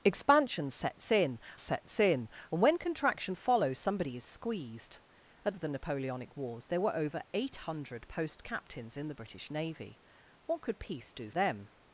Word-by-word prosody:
Expansion 235 - +6
sets 130 - -2
in 175 - +5 0.2
sets - - -4
in; 165 - +5 0.2
and 160 - 0
when 315 +3 +8
contraction 310 - 0
follows 195 - +3
somebody 180 -11 +4
is 120 - -3
squeezed. 140 - -3 0.5
At 205 - +1
of 195 - -13
the 160 - -4
Napoleonic 135 -3 -5
Wars 120 -4 -7
there 175 0 +1
were 215 - +2
over 150 -2 -2
eight 255 +7 -1
hundred 140 -8 -8
post 160 -2 -3
captains 120 -2 -7
in 150 +2 -5
the 150 - -7
British 110 -2 -12
navy. 155 +1 -6 0.5
What 330 0 -1
could 230 - -4
peace 155 - -7
do 115 -5 -10
them? 105 -1 0
155 Hz, 165 wpm, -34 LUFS, 125-205 Hz, 0.5 s, when